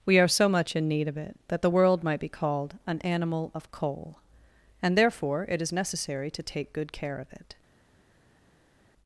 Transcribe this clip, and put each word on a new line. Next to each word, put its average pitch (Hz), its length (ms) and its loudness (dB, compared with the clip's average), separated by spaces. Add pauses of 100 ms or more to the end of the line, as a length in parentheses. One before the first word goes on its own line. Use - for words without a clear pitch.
We 190 140 6
are 180 100 8
so 202 220 4
much 180 260 0
in 156 120 0
need 151 200 0
of 147 100 -6
it 151 180 -10 (140)
that 170 120 -2
the 180 80 4
world 180 380 4
might 151 160 0
be 151 100 -6
called 147 460 -2 (100)
"an 165 160 -4
animal 165 540 -2
of - 160 -12
coal," 160 480 -8 (600)
and 180 160 2
therefore 190 500 2
it 175 140 -4
is 165 120 -4
necessary 156 580 -4
to 151 140 -10
take - 280 -8
good 151 220 -6
care 143 240 -8
of 131 160 -12
it. - 240 -20 (1500)